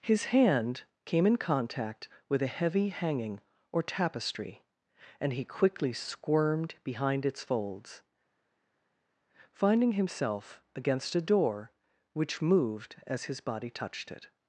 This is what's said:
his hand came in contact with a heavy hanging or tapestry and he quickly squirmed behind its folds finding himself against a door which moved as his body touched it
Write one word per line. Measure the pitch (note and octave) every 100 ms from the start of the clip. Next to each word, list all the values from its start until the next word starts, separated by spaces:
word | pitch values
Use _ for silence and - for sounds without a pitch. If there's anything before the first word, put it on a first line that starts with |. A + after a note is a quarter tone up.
his | - G#3+
hand | - B3+ A#3+ C3+ A2+ B2+ - _
came | - E3 F#3+
in | A#3
contact | - C#3 A#2 - A2 A2 - - _
with | C#3
a | C3 -
heavy | E3 F#3+ G3+
hanging | F#3 E3 C#3 A2 G#2 _ _ _
or | E3+
tapestry | D#3+ - E3+ B2 - - - - _ _ _ _ - -
and | C#3+
he | B2+
quickly | B2+ - F#3+ - C#3
squirmed | A#2 - - - D#3 D#3 D#3 D#3+ -
behind | - A#2 C3+ C3+
its | C3+ -
folds | - A#2+ G2+ F#2+ A2 - _ _ _ _ _ _ _ _ _ _ _ _ _ _ -
finding | _ G3 A3+ A#3+
himself | G3+ F#3 - B2 G#2 - - _
against | - C3 C3 -
a | F3
door | E3 G#3 C#3 G#2 G#2+ _ _ _ _
which | D3+ D#3 -
moved | D#3+ F#3+ A#2 G#2+ - - -
as | C3
his | - C3+
body | - A2 A#2+
touched | - G#2 - -
it | - - _